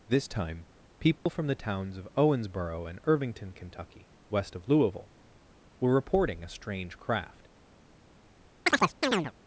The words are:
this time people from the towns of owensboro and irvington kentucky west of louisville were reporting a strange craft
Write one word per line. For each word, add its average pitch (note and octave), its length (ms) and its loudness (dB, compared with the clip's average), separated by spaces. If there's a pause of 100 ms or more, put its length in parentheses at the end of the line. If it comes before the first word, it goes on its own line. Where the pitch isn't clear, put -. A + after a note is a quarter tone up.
this C3 200 2
time E2 400 -6 (320)
people D#3+ 300 2
from D#3+ 180 -2
the C#3 80 2
towns F#2+ 420 -4
of F#2 100 -12 (100)
owensboro F#2+ 720 0
and F2 160 -12
irvington C3 460 0
kentucky F2+ 640 -14 (160)
west G2+ 260 -2
of F2 120 -10
louisville C3 440 2 (680)
were B2+ 140 4
reporting C3+ 500 2
a E2 60 -12
strange F#2 480 -8
craft - 520 -4 (2000)